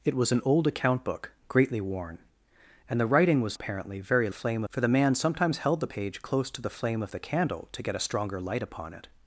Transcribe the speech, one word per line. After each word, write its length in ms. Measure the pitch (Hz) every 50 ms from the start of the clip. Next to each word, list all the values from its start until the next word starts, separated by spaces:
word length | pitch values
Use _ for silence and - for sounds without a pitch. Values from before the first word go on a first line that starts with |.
| _
It 120 | 151 139
was 160 | 127 123 -
an 100 | 123 123 -
old 240 | 131 143 165 156
account 360 | 151 - - - 127 127 127 -
book, 280 | 101 80 - - - _ _ _
greatly 340 | _ - 131 135 - 123 110
worn; 380 | 98 95 95 92 87 82 82 - - _ _ _ _ _ _ _ - - - _ _ -
and 100 | 123 117
the 60 | 117
writing 360 | 113 135 151 180 175 156 131
was 160 | 113 104 -
apparently, 480 | - - - 101 98 - 98 98 98
very 280 | 95 - 127 123 113 101
flame, 320 | 95 - - 120 113 113 107 101
for 120 | - 131
the 60 | 120
man 280 | 117 123 135 139 139 131
sometimes 440 | - - 160 160 - 180 165 156 -
held 200 | - 139 170 160
the 80 | 151
page 360 | - - 107 101 101 - -
close 280 | - - 135 135 131 -
to 120 | - -
the 80 | 117 107
flame 320 | - - - 113 113 110
of 100 | 104 95
the 80 | - 90
candle 480 | - - - 165 180 135 92 80 - -
to 100 | - -
get 140 | 120 - 95
a 40 | -
stronger 400 | - - - 107 104 98 98 92
light 220 | 90 90 104 123
upon 320 | 120 - - - 80 80 90
it. 140 | 90 - - _ - -